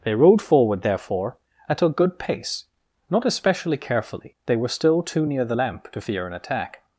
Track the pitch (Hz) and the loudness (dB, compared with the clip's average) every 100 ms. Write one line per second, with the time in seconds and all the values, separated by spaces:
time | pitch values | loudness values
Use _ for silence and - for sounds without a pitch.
0 | 113 110 160 214 - 147 113 98 107 92 | -2 6 6 6 4 4 4 2 -2 -2
1 | - 95 101 - _ _ - 151 170 151 | -4 -6 -6 -10 _ _ -6 0 0 2
2 | 180 - - - - - _ _ _ _ | 0 0 -6 -6 -6 -12 _ _ _ _
3 | _ 196 247 - 196 180 170 147 - 120 | _ -2 -2 -2 -2 -2 -4 -4 -2 -4
4 | - 101 - _ - 117 123 - 160 165 | -4 -14 -16 _ -2 -2 -2 0 2 2
5 | 165 160 156 135 120 117 127 92 - 113 | -2 -2 -2 -2 -2 -2 -4 -6 -14 -12
6 | - 95 90 87 - 127 90 - _ | -6 -6 -6 -10 -8 -6 -6 -14 _